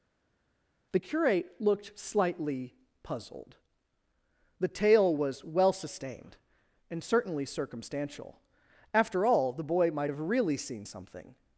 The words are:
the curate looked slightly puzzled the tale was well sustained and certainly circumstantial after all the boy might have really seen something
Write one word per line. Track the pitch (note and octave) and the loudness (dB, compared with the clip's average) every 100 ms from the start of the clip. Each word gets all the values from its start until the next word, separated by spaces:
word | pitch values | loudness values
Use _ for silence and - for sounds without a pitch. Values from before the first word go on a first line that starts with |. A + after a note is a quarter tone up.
| _ _ _ _ _ _ _ _ _ | _ _ _ _ _ _ _ _ _
the | F#3 | -2
curate | - D#4 D#4 F#3 - - | 0 0 4 2 0 -2
looked | G#3 G3+ - - | 0 0 -4 -16
slightly | - G#3 F3+ F3+ D3+ C3 B2 _ _ _ | -2 0 0 0 -4 -4 -8 _ _ _
puzzled | - B2 - C2+ - - _ _ _ _ _ _ _ _ _ _ | -10 -8 -8 -16 -16 -20 _ _ _ _ _ _ _ _ _ _
the | F3+ | -6
tale | - G#3 A3 F#3+ D3 | 2 6 8 6 4
was | C#3+ B2+ | 0 -4
well | E3 D#3+ F#3+ | -4 4 4
sustained | F#3 D3+ - C3+ A#2 - - _ _ _ _ _ | 4 -10 -10 -10 -12 -16 -20 _ _ _ _ _
and | E3+ | -10
certainly | - A#3 A#3 D3+ C#3 | 0 0 0 -6 -4
circumstantial | - C3+ A#2+ - C#3 C#3+ - - - _ _ _ _ _ | -6 -6 -8 -8 -6 -6 -10 -16 -18 _ _ _ _ _
after | A3 A3 F3+ | 0 0 0
all | A3 G3+ C3 | 2 4 2
the | B2+ | -4
boy | D3+ F3 E3+ | -2 2 2
might | D3+ D3 | 0 -4
have | C#3+ | -4
really | D#3 B3 F#3+ C#3 | -2 0 0 -2
seen | - A2+ | -4 -10
something | G2+ G2 F#2 F2+ - - _ | -12 -14 -14 -16 -16 -20 _